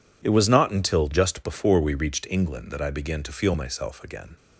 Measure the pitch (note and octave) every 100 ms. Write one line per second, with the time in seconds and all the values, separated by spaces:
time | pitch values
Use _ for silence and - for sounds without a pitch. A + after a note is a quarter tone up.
0 | _ _ - G#2+ G#2 B2+ D3+ G2 F#2 F2
1 | D2 E2 F#2 - - - G#2 F#2 D2+ C#2
2 | D2 - - F#2 F2 B1+ - D2 C#2+ C#2+
3 | D2+ D#2 D2 - G2+ E2+ C2 - A#1 -
4 | - - - - _